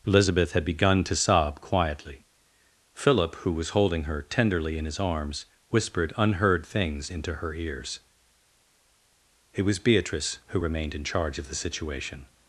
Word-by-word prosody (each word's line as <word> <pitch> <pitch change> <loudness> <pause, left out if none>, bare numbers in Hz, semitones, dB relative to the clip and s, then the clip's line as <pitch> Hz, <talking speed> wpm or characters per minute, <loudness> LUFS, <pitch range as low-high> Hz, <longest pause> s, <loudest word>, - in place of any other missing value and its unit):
Elizabeth 95 -4 +5
had - - +1
begun 95 +2 +4
to - - -2
sob 75 -1 +4
quietly. 80 -6 -2 0.7
Philip, - - +3
who 95 - -2
was 80 -1 -3
holding 95 -7 +2
her 75 -2 -5
tenderly 80 -3 0
in 80 - -5
his 75 0 -6
arms, 75 -6 -3 0.2
whispered 110 -8 0
unheard 100 -5 +3
things 80 -6 -3
into 85 0 -6
her 80 0 -6
ears. 80 -6 -7 1.5
It - - -1
was 100 -1 +1
Beatrice 115 +3 +2
who - - -2
remained 80 -3 -3
in 75 - -7
charge 70 - -2
of - - -9
the - - -7
situation. 75 -5 -6
85 Hz, 150 wpm, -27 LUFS, 75-95 Hz, 1.5 s, Elizabeth